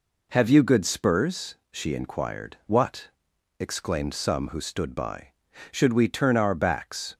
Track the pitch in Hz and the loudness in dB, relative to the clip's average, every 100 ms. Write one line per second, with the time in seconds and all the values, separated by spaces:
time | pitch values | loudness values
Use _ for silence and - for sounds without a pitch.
0 | _ _ _ 127 113 147 131 123 87 - | _ _ _ 0 6 6 8 4 2 0
1 | 104 87 151 185 - - _ - 82 65 | 2 2 0 -4 -12 -16 _ -8 -6 -6
2 | 64 - 62 50 53 - - 110 127 - | -6 -6 -6 -8 -14 -16 0 2 2 -6
3 | - _ _ _ _ _ 92 - - 80 | -20 _ _ _ _ _ -8 -8 -4 -2
4 | 71 - - 76 69 78 - - 76 64 | -4 -4 -4 -2 -4 -8 -8 -6 -6 -6
5 | 58 50 - _ _ - - - 139 117 | -8 -10 -16 _ _ -20 -14 0 2 4
6 | 117 - 139 117 101 85 92 76 - - | 2 2 2 2 2 0 0 -2 -6 -12
7 | - | -12